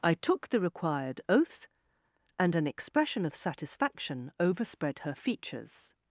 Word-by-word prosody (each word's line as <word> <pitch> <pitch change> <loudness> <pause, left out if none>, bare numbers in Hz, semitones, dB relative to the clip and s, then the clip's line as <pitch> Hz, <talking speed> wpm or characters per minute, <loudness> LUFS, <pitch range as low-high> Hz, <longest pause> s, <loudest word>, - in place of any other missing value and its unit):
"I 170 -1 +6
took 355 - +1
the 240 - +4
required 155 -7 -2
oath, 310 +7 +4 0.7
and 180 -2 +4
an 165 -2 +3
expression 245 - +1
of 150 - -3
satisfaction 150 - -3
overspread 175 -5 +1
her 145 - -5
features. 240 - -6
170 Hz, 130 wpm, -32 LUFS, 145-240 Hz, 0.7 s, I